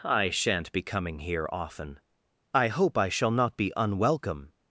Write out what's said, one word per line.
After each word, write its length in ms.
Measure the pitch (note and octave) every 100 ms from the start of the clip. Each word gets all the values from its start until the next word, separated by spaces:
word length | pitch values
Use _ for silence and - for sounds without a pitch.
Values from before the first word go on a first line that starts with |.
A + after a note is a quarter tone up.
I 260 | - A#2+ F#2+
shan't 420 | - A#2 F#2 D#2+
be 100 | F#2+
coming 380 | - G2+ F2 D#2
here 280 | D2+ E2+ D#2
often. 480 | F2+ E2 - D2+ C#2+ _ _ _ _ _
I 140 | C3 A#2
hope 280 | B2 F#3 A#2
I 120 | F#2+
shall 220 | - A#2
not 240 | A#2 A#2+
be 160 | - G2 -
unwelcome." 760 | A2 G2 A2+ D#3 G2+ D2+ C#2+ _ _